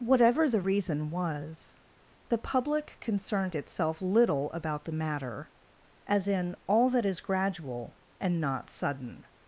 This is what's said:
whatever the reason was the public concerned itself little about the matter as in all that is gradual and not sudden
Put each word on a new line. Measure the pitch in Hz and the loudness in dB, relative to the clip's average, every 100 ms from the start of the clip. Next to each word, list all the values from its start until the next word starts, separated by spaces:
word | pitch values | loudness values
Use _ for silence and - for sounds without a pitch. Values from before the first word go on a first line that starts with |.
whatever | 233 254 233 247 311 | 4 6 6 6 2
the | 220 | 2
reason | 185 202 185 147 151 | 2 0 0 -2 -2
was | 175 175 147 156 160 - - _ _ _ _ - | -2 -2 -4 -8 -12 -14 -16 _ _ _ _ -2
the | 226 | -2
public | - 254 262 302 294 - | 2 0 2 -2 -2 -8
concerned | - 202 - 202 185 165 | -2 -2 0 -2 0 -4
itself | - - 160 160 | -6 -2 -2 0
little | 185 208 226 143 143 | 2 4 4 2 -2
about | 165 156 151 | -4 -4 -4
the | - | -4
matter | 156 160 147 131 110 156 _ _ _ _ _ - | -4 -2 -2 -6 -8 -12 _ _ _ _ _ 0
as | 202 185 | 0 2
in | 190 180 - - | 0 -2 -6 0
all | 220 254 | 4 4
that | 247 | 2
is | 202 185 | 0 -2
gradual | - 190 196 170 143 120 120 - _ _ | -2 0 0 -2 -6 -6 -8 -14 _ _
and | 185 170 | 0 0
not | 147 131 - | 0 -2 -6
sudden | - 160 139 123 92 - _ | -4 -4 -4 -8 -12 -18 _